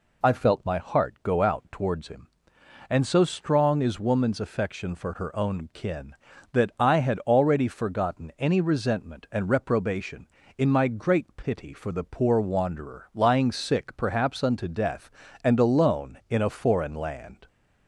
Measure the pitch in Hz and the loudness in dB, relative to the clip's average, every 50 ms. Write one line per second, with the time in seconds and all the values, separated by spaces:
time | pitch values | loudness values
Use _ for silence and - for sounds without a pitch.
0 | _ _ _ _ - 127 123 - - 110 101 - _ 92 90 90 - - - 147 | _ _ _ _ 2 2 2 4 2 2 2 2 _ -4 -4 -4 -6 -2 -2 -2
1 | 95 64 _ _ _ 104 90 85 82 80 76 65 _ _ - - 98 95 90 80 | -2 -2 _ _ _ -2 2 2 2 2 0 -4 _ _ -8 -4 -2 -2 -2 -4
2 | 78 - - 65 - _ _ _ _ _ _ _ - - - - - - 120 135 | -8 -14 -16 -18 -18 _ _ _ _ _ _ _ -20 -20 -20 -20 -8 -2 0 0
3 | 135 - - 175 180 - - - - - 151 147 147 147 147 147 135 123 110 95 | 0 4 4 4 4 4 0 -10 -4 0 2 4 4 4 2 2 0 0 -2 -2
4 | 101 120 127 127 127 117 104 - 104 - - - 104 95 - - - 90 87 - | 0 0 2 2 2 0 0 -2 -6 -6 -4 -4 -4 -4 -4 -8 -6 -6 -6 -6
5 | - 90 85 - 92 82 - 107 104 101 95 90 82 80 _ - - 101 82 73 | -6 -8 -6 -6 -8 -6 -4 -4 -2 -2 -2 -6 -8 -10 _ -8 -8 -6 -6 -8
6 | 69 69 - _ _ - - - - _ - 123 113 107 _ - 120 127 151 160 | -10 -14 -20 _ _ -20 -20 -20 -20 _ 2 2 2 2 _ 2 4 4 4 4
7 | 131 131 117 - - 117 117 127 143 151 147 143 135 113 - - 117 101 87 104 | 2 0 -2 -2 2 4 4 4 6 4 2 2 0 -2 -2 -4 -6 -4 -2 -2
8 | 95 87 - - 87 80 - _ 135 151 180 190 170 165 160 127 107 120 113 101 | -2 -4 -4 -10 -16 -16 -8 _ 0 0 2 2 2 2 0 0 0 -2 -2 -2
9 | - 85 78 - - _ - 107 98 92 127 131 _ - 120 110 92 107 95 95 | -4 -12 -16 -16 -16 _ -4 -4 0 0 0 0 _ 0 -2 0 0 -2 -4 -4
10 | - - - - - _ _ _ _ - _ - 135 139 135 135 135 127 117 104 | -6 -10 -14 -16 -20 _ _ _ _ -20 _ -2 0 2 2 2 2 0 -2 -4
11 | - 175 180 170 - _ _ - - - 120 - - - - - - 104 87 - | 0 2 2 2 0 _ _ -10 -6 -6 -6 -6 -8 -18 -18 -10 -8 -6 -6 -6
12 | 87 _ - - 127 120 120 113 107 92 92 95 92 90 85 76 73 - - - | -6 _ -2 0 2 2 4 2 2 0 0 0 0 -2 -4 -8 -10 -14 -14 -18
13 | - _ _ 107 107 117 127 135 135 123 110 - - - 139 104 - - - - | -20 _ _ 2 4 4 4 4 2 0 0 -4 -2 -2 -2 -2 -2 -8 -8 -6
14 | - 101 92 113 123 139 - - - 127 120 - 107 87 82 104 107 - - - | -4 -2 -2 0 -2 -2 -2 -2 -2 -2 -2 -2 -4 -6 -4 -2 -2 -2 -4 -6
15 | - - _ - - - - - - 127 120 117 120 117 123 147 165 139 87 71 | -14 -20 _ -20 -20 -20 -20 -2 2 2 4 4 4 4 4 4 4 4 2 0
16 | 71 65 64 - _ _ 117 110 107 101 - - - 123 107 90 78 73 76 78 | -6 -12 -16 -20 _ _ 0 0 0 0 -4 0 0 2 2 2 0 -4 -6 -6
17 | 78 78 71 62 - - - _ - _ _ _ _ _ _ _ _ | -6 -6 -8 -10 -14 -18 -20 _ -20 _ _ _ _ _ _ _ _